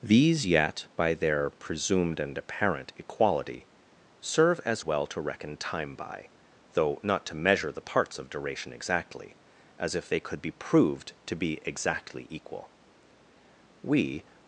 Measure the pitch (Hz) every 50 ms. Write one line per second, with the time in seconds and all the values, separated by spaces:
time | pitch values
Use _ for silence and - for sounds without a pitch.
0 | - 104 107 123 143 165 165 156 135 92 82 78 78 78 - - - - _ -
1 | 85 82 82 78 80 78 76 73 71 71 - _ - - 85 76 - - 101 92
2 | 87 85 80 80 76 69 67 67 - - - - 104 101 80 67 65 - - -
3 | - - - - 113 104 85 71 65 - 62 62 - _ - - _ _ _ -
4 | - _ - _ - - - 160 160 170 175 - - 113 113 - - 80 76 73
5 | 73 - - 90 76 71 67 - - 76 73 - - - - 82 - - 135 -
6 | - - 107 - - - - - - - - - _ - - 87 78 73 71 -
7 | - 101 98 - - - 80 78 80 95 101 92 - 76 67 - - - - 131
8 | 107 - - - 67 65 76 73 71 69 67 - - - 60 - - - 90 85
9 | 82 - - - - - - - - - - - - - - - - 82 - 85
10 | - - - 80 - - 82 73 - 87 - - - - - 160 117 78 69 67
11 | - - - _ - - 92 82 92 82 76 - - 78 71 - - 87 78 78
12 | - - - 64 62 - 80 76 - - - 50 - - _ _ - - _ -
13 | _ _ - _ - - - - - - - - - - - - - 208 143 139
14 | 85 67 67 73 - - - - -